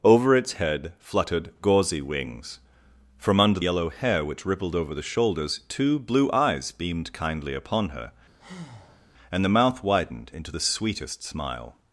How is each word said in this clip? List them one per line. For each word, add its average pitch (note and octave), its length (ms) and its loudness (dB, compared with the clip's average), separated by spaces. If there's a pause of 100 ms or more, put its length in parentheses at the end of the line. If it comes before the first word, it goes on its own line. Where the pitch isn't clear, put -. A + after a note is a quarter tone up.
Over A#2+ 320 8
its B2+ 180 0
head D#2 460 -4
fluttered F2 520 -2 (100)
gauzy G2 400 2
wings. C2+ 580 -8 (580)
From G2+ 220 4
under G2+ 240 6
yellow F2 240 0
hair F#2 340 -2
which D2 220 -6
rippled F#2 320 -2
over D2+ 180 -2
the D2+ 80 -6
shoulders G#2+ 580 -2 (100)
two C#3+ 280 0
blue C3 320 2
eyes A2+ 420 0
beamed E2+ 420 -6
kindly D#2 400 -4
upon G2 360 -2
her, A#1+ 220 -12 (1200)
and F#2+ 140 0
the G2+ 100 2
mouth B2 280 2
widened E2+ 500 -2
into D#2+ 180 -12
the E2 100 -8
sweetest - 640 -4
smile. B1 560 -10 (140)